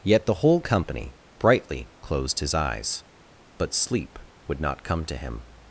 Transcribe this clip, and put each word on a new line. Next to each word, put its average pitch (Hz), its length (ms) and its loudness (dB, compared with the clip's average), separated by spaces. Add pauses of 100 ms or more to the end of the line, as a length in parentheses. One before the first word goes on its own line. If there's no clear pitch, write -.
Yet 107 220 4
the 110 100 2
whole 165 260 4
company. 65 540 -2 (240)
Brightly 107 500 2 (120)
closed 67 380 -2
his 73 140 -2
eyes, 65 500 -2 (540)
but - 160 -2
sleep - 460 -2 (280)
would 71 140 -4
not 71 220 -4
come 82 220 -2
to 71 120 -8
him. 60 300 -10 (240)